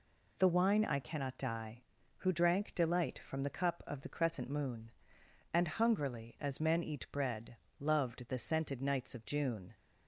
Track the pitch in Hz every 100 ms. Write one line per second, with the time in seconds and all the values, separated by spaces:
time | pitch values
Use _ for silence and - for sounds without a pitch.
0 | _ _ _ _ 185 170 190 214 208 139
1 | - 151 135 - 127 113 113 113 _ _
2 | _ _ 185 170 170 185 202 - 165 175
3 | 139 - - 139 139 - 180 - - 139
4 | 135 - 165 - - 147 139 117 113 -
5 | - - - - _ 170 165 - 233 190
6 | 143 117 113 - 143 131 156 170 131 147
7 | - 143 135 110 120 120 _ _ 143 156
8 | 127 - 123 127 - 160 160 123 135 139
9 | - 117 - 147 139 110 90 - _ _